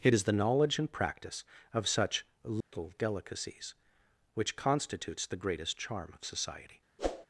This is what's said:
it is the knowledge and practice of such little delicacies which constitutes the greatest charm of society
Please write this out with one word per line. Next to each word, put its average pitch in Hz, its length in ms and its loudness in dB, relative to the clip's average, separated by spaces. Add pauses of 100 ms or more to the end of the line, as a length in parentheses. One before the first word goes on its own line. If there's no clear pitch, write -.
it 123 120 10
is 104 100 4
the 104 80 4
knowledge 127 480 4
and 151 100 0
practice - 540 -4 (300)
of 110 140 0
such - 380 0 (180)
little 107 540 -6
delicacies - 760 -6 (600)
which - 220 -2
constitutes - 720 0
the 98 100 -4
greatest 87 420 -4
charm 95 360 -8
of - 100 -18
society - 540 -8 (520)